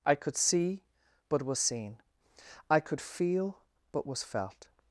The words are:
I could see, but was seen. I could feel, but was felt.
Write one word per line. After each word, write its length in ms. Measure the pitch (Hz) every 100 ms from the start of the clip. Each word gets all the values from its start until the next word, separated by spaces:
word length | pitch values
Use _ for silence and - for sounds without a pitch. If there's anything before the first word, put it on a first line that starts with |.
I 100 | -
could 200 | 143 -
see, 480 | - - 175 175 190 _ _ _ _ _
but 160 | 147
was 160 | 135 131
seen. 400 | - 120 104 113 _ _ _ - - - _
I 100 | 156
could 220 | - 143
feel, 580 | - - 175 185 190 - _ _ _
but 140 | 151
was 180 | 139 127
felt. 460 | - 113 95 - - _ _